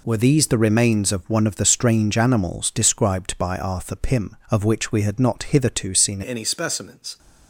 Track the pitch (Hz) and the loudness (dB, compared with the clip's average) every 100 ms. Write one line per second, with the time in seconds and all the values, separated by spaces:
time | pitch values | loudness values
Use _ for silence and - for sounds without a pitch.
0 | 113 113 123 156 - 120 110 110 120 107 | -4 2 4 4 2 2 4 4 4 2
1 | 101 98 - 110 107 - 104 - 120 113 | 0 -4 -2 0 0 0 0 2 2 2
2 | 107 113 120 123 87 85 - - 107 - | 2 2 2 2 0 -4 -6 0 0 2
3 | 110 95 92 - 90 92 95 92 - 104 | 0 0 -6 -6 -4 -4 -4 -6 -8 -6
4 | - 127 95 - _ 110 104 110 - 110 | -2 -2 -2 -12 _ 0 0 0 0 -2
5 | 104 101 127 - - 143 120 - 98 95 | -2 0 0 0 0 2 2 -2 -4 0
6 | - 98 98 120 107 - 160 - 95 - | 0 -2 -8 -8 -8 -6 -6 -6 -10 -16
7 | - - - _ | -18 -18 -20 _